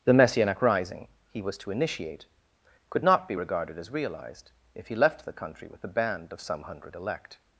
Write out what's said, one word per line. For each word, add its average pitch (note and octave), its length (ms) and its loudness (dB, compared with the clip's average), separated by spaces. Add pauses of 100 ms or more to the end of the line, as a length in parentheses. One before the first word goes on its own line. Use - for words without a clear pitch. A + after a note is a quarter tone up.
The B2+ 80 8
Messianic A#2 480 6
rising F#2+ 460 0 (220)
he A2 120 -8
was G2 180 -4
to - 120 -8
initiate G2 540 -4 (640)
could - 160 -4
not F#3 240 4
be G#2 80 -4
regarded E2+ 440 -4
as F2 120 -12
realized F2 640 -8 (240)
if - 120 -14
he A2 80 -6
left C#3+ 300 2
the D#2+ 80 -10
country - 340 -12
with - 160 -16
a G2+ 40 -10
band F#2 460 -4
of F2+ 100 -14
some D2+ 220 -6
hundred D#2+ 320 -14
elect. F2+ 420 -10 (220)